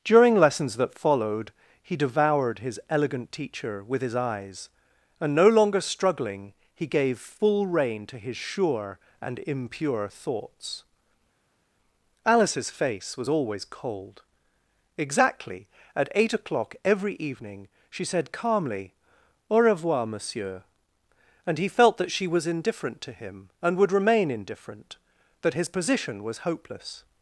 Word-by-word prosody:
During 230 -1 +9
lessons 140 -6 +4
that 130 - -1
followed 110 -8 0 0.3
he 180 - -6
devoured 145 -4 +2
his 125 -4 -7
elegant 145 -5 -1
teacher 110 -8 -8
with 130 +3 -3
his 125 -2 -4
eyes, 105 -7 -5 0.5
and 145 - -1
no 175 +6 +9
longer 210 -3 +6
struggling, 100 - -2 0.2
he 165 - -6
gave 135 -7 +1
full 205 -2 +1
rein 115 - -1
to 130 - -13
his 120 0 -9
sure 105 - -2 0.2
and 125 - -7
impure 130 -5 -4
thoughts. 100 - -8 1.4
Alice's 220 -6 +4
face - - -4
was - - -4
always 130 -10 -1
cold. 95 0 -11 0.8
Exactly 95 +2 +1 0.3
at 140 - 0
eight 220 +3 +3
o'clock 220 - -3
every 200 +1 +2
evening 105 -9 -10 0.2
she 185 - -7
said 175 -2 -2
calmly, 135 - -2 0.6
"Au 220 +1 +5
revoir, 170 - +3
Monsieur," 100 -3 -7 0.8
and 165 -3 -1
he 195 +3 0
felt 235 +1 +7
that 180 - -2
she 190 -2 -1
was 170 -1 0
indifferent 170 +6 -3
to 135 - -10
him 95 -3 -15
and 175 +1 +1
would 200 0 +4
remain 200 -2 +4
indifferent, 105 -6 -11 0.5
that 165 - +2
his 175 +1 -2
position 185 - -1
was 115 0 -6
hopeless. 170 -2 -8
150 Hz, 135 wpm, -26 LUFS, -, 1.4 s, During